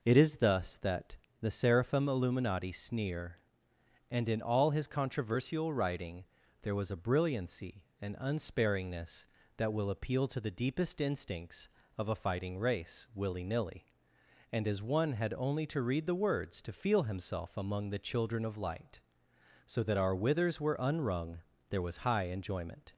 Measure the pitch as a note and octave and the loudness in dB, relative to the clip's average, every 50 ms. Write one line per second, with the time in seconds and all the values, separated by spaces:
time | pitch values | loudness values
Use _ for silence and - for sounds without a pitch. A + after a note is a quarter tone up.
0 | _ A#2+ A#2+ C3+ D#3 D#3 - - A#2+ G#2 F#2+ F#2 F2+ - - - - G2 F#2 - | _ 10 10 10 10 8 4 4 4 6 6 4 0 -4 -8 -2 0 0 0 0
1 | - _ - - _ _ _ _ - A2 - - - B2 A#2+ B2 B2 - - C#3 | -4 _ -18 -18 _ _ _ _ -2 -2 0 2 4 6 6 6 4 2 0 0
2 | C#3 C#3+ C3+ C3 B2+ B2 B2 C3 B2+ A2 F#2 F#2 F2+ F#2 F2 - - - A#2+ A2+ | 2 2 2 2 2 2 2 2 0 0 0 0 -2 -6 -6 -8 -6 -4 -2 -2
3 | G#2+ F#2+ F2 E2+ F2 E2+ E2+ - _ _ _ _ _ _ _ _ _ _ _ _ | -2 -2 -2 -4 -6 -8 -12 -16 _ _ _ _ _ _ _ _ _ _ _ _
4 | _ _ B2 A#2+ A#2 A2+ A2 A2 - - A#2 C3 C#3 D#3 C#3+ D#3 C3+ - - D3 | _ _ -2 -2 0 0 0 0 0 2 4 4 4 4 4 0 -2 -2 -2 -2
5 | C#3 B2+ - - B2 G#2+ A2+ B2+ - - E3 D#3 D#3+ E3 D3 B2 G2+ F2+ F2+ F2 | -2 0 -2 -4 -2 0 -2 -2 -2 -2 -4 -2 -2 -2 0 0 0 0 0 -2
6 | F2+ E2+ F2 F2+ F#2 _ _ _ _ _ _ _ - G#2+ G2+ G2+ G2 F2 G2+ E2+ | -6 -8 -10 -12 -16 _ _ _ _ _ _ _ -4 -2 0 0 0 -2 -6 -4
7 | F2 A#2 C3 D3+ E3+ E3 C#3 G#2 F2+ - - - G2+ F2+ - G2+ - _ _ _ | 0 2 2 4 4 2 0 -2 -4 -6 -6 -8 -8 -10 -12 -14 -20 _ _ _
8 | G2+ G#2 G#2 - A#2+ C3+ D3 D3+ - - - - A2+ G#2+ G2+ F#2+ F#2 F2+ F2+ E2+ | -8 -8 -8 -4 -4 -2 -2 -2 -4 -4 0 2 4 4 4 2 -2 -4 -6 -6
9 | E2+ - - - - _ _ _ - _ _ - A2+ A2 G#2+ G#2+ G2+ G2+ G2 - | -6 -8 -10 -12 -14 _ _ _ -20 _ _ -2 -2 0 0 0 0 0 -2 -4
10 | - - B2+ C3 C3+ C3 - B2+ G#2 G#2+ F#2 - A#2+ C3+ - - F3+ - - - | -2 -2 0 0 0 0 -2 -4 -4 -4 -4 -2 -2 -2 0 0 -2 -2 -2 -2
11 | D3 C#3 C#3+ C3+ - - F#2+ E2 E2+ E2+ - - - - _ - - _ _ - | -2 -2 -2 -4 -4 -6 -6 -6 -6 -10 -10 -12 -12 -12 _ -20 -20 _ _ -4
12 | G#2+ G#2 A2 - - G2 F2+ F2+ F2+ F2+ F#2 F#2 A2 B2+ A#2+ F2+ D#2+ - - - | -2 -2 -2 0 0 -2 -2 0 -2 -4 -4 0 0 0 0 0 -4 -8 -10 -10
13 | - _ - G2 G2 F#2+ F2 F2+ F2+ F#2+ A2 A#2+ G#2 E2+ - - _ _ _ _ | -10 _ -4 -2 -2 -2 -2 -2 -2 0 0 0 0 -2 -6 -14 _ _ _ _
14 | _ _ _ _ _ _ - - - _ - A2+ G#2+ G#2+ G#2 G2 G#2 A2+ C#3 D#3+ | _ _ _ _ _ _ -20 -20 -12 _ -2 0 2 2 0 0 0 0 2 2
15 | E3 D#3 B2+ G2+ A2+ G#2+ - - B2+ C3+ C#3+ D#3 D#3 C#3+ - D3 A#2+ A#2+ C3 D#3 | 2 2 0 0 -2 -2 -2 -2 0 0 0 -2 -2 -2 -2 -2 0 2 0 0
16 | D#3 E3+ F3 F3+ G#3 G3+ D3+ F#2 E2+ E2+ - - - - G2 - - G3 G#3 G3+ | 0 0 -2 0 2 0 2 0 -2 -6 -10 -10 -8 -8 -10 -4 0 2 2 4
17 | C#3+ A2 G2+ F#2 - - - F2 E2 - - G#2 F#2+ G2 G#2 G#2 G#2 G2+ G2+ G2 | 2 0 -2 -4 -4 -4 -4 -4 -4 -6 -6 -6 -4 -2 -2 -2 -2 -4 -4 -4
18 | - - - A#2+ A2+ G#2+ A2+ A2+ A2+ A2+ G#2 A2 G2+ F2+ A2+ - - - - - | -4 -2 0 0 0 0 0 -2 -2 -4 -4 -4 -4 -4 -4 -6 -12 -20 -20 -20
19 | _ _ _ _ _ _ _ _ _ - - - _ - - B2 G#2+ G#2 G#2 G2 | _ _ _ _ _ _ _ _ _ -20 -20 -20 _ -6 -4 -2 0 2 2 4
20 | F#2+ F#2+ F#2+ F#2 G#2 B2+ D3 E3 F3 F3 D#3+ - D3 D3+ D3 - B2+ C3+ D3+ E3 | 4 4 2 2 2 2 4 4 2 0 0 0 -2 -2 0 0 0 0 0 0
21 | D3 G#2+ F2+ F2 E2+ E2 E2+ E2 - _ _ _ _ _ G2+ F#2+ F2 F2 E2 - | 0 0 0 0 -2 -6 -8 -12 -14 _ _ _ _ _ -2 -2 -2 -2 -6 -2
22 | - B2 A#2 G#2 F#2 F2 F2+ G2 F#2 - G2 F2+ E2+ E2+ - - _ - - | 0 0 0 0 0 -2 -4 -4 -4 -2 -4 -4 -4 -6 -10 -12 _ -20 -20